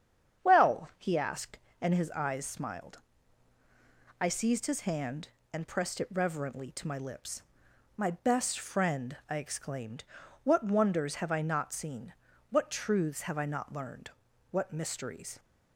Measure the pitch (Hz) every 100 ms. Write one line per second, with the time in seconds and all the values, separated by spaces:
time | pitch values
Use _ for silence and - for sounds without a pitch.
0 | _ _ _ _ 359 359 175 113 160 _
1 | - 165 135 - - - _ _ 175 180
2 | 165 - 143 135 143 - 127 90 - -
3 | _ _ _ _ _ _ _ _ - _
4 | - - 175 - 226 240 - 285 - 156
5 | 139 143 - _ _ 156 160 - 180 -
6 | - 190 180 156 139 135 131 - 160 139
7 | 135 - - - _ _ - - _ -
8 | 202 175 247 247 - - - 196 180 139
9 | 123 147 - 151 151 - - 135 110 120
10 | - - - - 262 330 202 208 208 170
11 | 143 - 165 160 156 151 - - 160 127
12 | 123 - _ _ _ 285 - - - 208
13 | 156 139 - 151 147 143 - 143 127 120
14 | - - _ _ _ 180 - 156 156 -
15 | 123 82 - - _ _ _